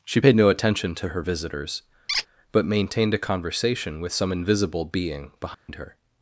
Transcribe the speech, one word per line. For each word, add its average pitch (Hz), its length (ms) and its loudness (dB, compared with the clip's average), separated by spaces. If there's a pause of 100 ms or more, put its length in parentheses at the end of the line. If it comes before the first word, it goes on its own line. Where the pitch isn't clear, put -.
She - 180 0
paid 123 180 8
no 107 140 8
attention 98 460 0
to 92 140 -6
her 85 120 -4
visitors, 80 640 -6 (680)
but 104 140 4
maintained 104 480 2
a 101 60 -2
conversation 87 800 -2
with 87 100 -4
some 92 200 0
invisible 87 540 0
being 78 540 -4
behind - 360 -12
her. - 200 -14 (260)